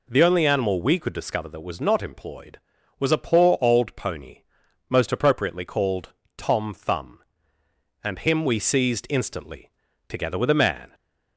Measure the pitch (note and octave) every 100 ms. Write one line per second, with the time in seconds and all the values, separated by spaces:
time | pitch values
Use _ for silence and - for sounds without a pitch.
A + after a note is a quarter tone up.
0 | _ A#2+ E3+ F3+ D3+ C#3+ A2+ F#2 G2+ F3
1 | A#2+ E2 - E2+ D#2 D#2 E2+ E2+ D#3+ A3
2 | E2+ - E2 C#2+ - - _ _ _ _
3 | C3+ D3 - E3+ F3+ F3 A#2+ A#2+ A#2+ -
4 | G2 D#2+ C2 - _ _ _ _ _ B2+
5 | A#2 - D3 B2+ G2 F2 F2+ A2 G2 F#2
6 | - _ _ - - A#2 G#2+ G2 - E2+
7 | C2 - _ _ _ _ _ _ _ _
8 | G#2+ F#2+ D#3+ D#3+ D#3 A2 - C3+ B2+ A2+
9 | - C#3 - - D#2+ D2 - _ _ _
10 | _ - D#2+ F#2 B2 D3+ A2 B1+ - _
11 | _ _ _